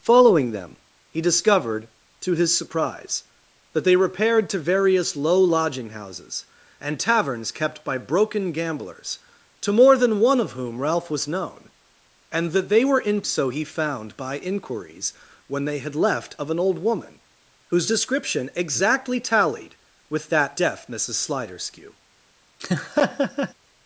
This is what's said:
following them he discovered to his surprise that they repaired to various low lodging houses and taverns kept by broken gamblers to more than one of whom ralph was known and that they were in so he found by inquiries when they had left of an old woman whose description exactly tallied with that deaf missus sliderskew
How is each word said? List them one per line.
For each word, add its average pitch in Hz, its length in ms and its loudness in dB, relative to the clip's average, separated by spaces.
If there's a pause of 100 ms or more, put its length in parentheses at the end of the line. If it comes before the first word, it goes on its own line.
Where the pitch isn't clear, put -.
following 220 500 6
them 92 260 -10 (340)
he 160 100 -4
discovered 156 680 2 (340)
to 185 120 -2
his 160 240 2
surprise - 680 -4 (500)
that 156 100 0
they 185 120 6
repaired 196 540 2
to 196 100 -2
various 185 560 2
low 156 240 2
lodging 160 520 2
houses 95 540 -14 (340)
and 143 200 -8
taverns 143 520 -2
kept - 340 -4
by 135 140 -4
broken 190 520 0
gamblers 147 680 -8 (420)
to 202 100 -2
more 254 240 8
than 226 240 2
one 254 200 4
of 156 140 -2
whom 120 280 -6
ralph 165 300 -2
was 143 160 -4
known 165 420 -6 (640)
and 170 200 -2
that 170 180 0
they 220 140 4
were 269 160 2
in 208 260 0
so 139 240 0
he 143 160 -4
found 131 500 -6
by 135 220 -8
inquiries 110 760 -8 (360)
when 143 180 -4
they 147 140 -4
had 139 160 -10
left 156 440 0
of 147 100 -6
an 165 100 -2
old 185 200 0
woman 190 400 -4 (480)
whose 170 200 0
description 208 680 -2
exactly 208 640 0
tallied 202 560 0 (320)
with 151 220 -4
that 147 260 0
deaf 147 340 -2
missus 117 340 -6
sliderskew 98 680 -8 (1900)